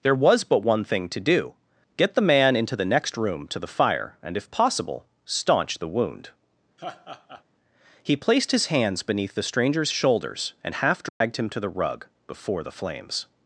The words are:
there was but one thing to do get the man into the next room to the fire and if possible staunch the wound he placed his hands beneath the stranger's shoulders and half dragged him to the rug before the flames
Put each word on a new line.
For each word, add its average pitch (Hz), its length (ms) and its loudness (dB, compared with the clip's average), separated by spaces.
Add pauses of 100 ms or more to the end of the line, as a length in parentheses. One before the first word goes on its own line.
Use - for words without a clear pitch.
there 135 120 4
was 160 280 6
but 110 200 2
one 110 200 2
thing 92 260 -2
to - 100 -8
do 98 340 0 (440)
get 190 180 0
the 220 120 2
man 135 280 6
into 113 200 0
the 98 100 -2
next 120 320 0
room 90 320 -4
to - 100 -8
the - 80 -8
fire 85 560 -2
and 87 120 -8
if 98 140 -6
possible 85 560 -2 (200)
staunch - 520 0
the 82 120 -8
wound 82 400 -4 (1700)
he 147 140 0
placed 240 380 2
his - 140 0
hands 110 360 0
beneath 101 320 -2
the 104 80 -2
stranger's 143 480 0
shoulders 101 640 -2 (100)
and - 120 -8
half 156 280 0
dragged - 320 -4
him 113 140 -2
to 101 120 -6
the 101 80 -4
rug 76 380 -4 (220)
before 90 340 -6
the - 80 -10
flames - 560 -10 (180)